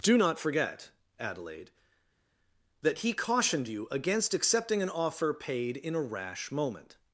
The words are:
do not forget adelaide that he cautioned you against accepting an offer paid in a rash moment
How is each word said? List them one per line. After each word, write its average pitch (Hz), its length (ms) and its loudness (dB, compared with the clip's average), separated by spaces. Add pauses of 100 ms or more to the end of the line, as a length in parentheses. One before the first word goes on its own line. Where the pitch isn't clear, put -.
do 233 160 8
not 175 220 4
forget 143 500 -2 (300)
adelaide 87 500 -8 (1120)
that 151 160 2
he 226 140 0
cautioned 208 560 0
you 107 220 -6
against 185 440 0
accepting 220 480 2
an 185 80 -2
offer 165 440 0
paid 123 420 -4
in 160 200 -6
a 165 60 0
rash 98 500 -6
moment 139 460 -4 (160)